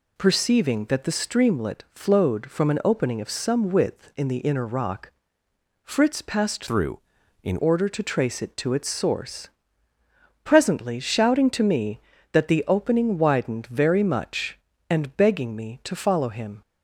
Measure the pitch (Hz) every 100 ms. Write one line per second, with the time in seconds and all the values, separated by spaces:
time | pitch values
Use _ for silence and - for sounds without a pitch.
0 | _ _ 190 - - 240 147 110 107 131
1 | 170 - - 240 254 143 107 - - -
2 | - 202 160 107 - - 151 147 - 220
3 | 127 113 104 - - 240 202 185 117 _
4 | - - 139 123 147 143 117 127 107 101
5 | - _ _ _ _ _ _ _ - -
6 | 294 - - 208 208 - - 113 73 -
7 | _ _ _ _ 98 90 160 170 196 202
8 | 202 - 127 - 101 - 131 135 - -
9 | 180 90 - - - _ _ _ _ _
10 | _ _ _ _ - 311 247 151 120 120
11 | - - 226 262 269 - 208 147 107 110
12 | _ _ _ 156 156 160 - 196 - 233
13 | 233 180 156 135 120 113 113 123 151 185
14 | 202 123 - - - - _ _ _ 160
15 | 139 - 208 196 120 110 110 123 - 185
16 | 208 180 127 107 107 104 _ _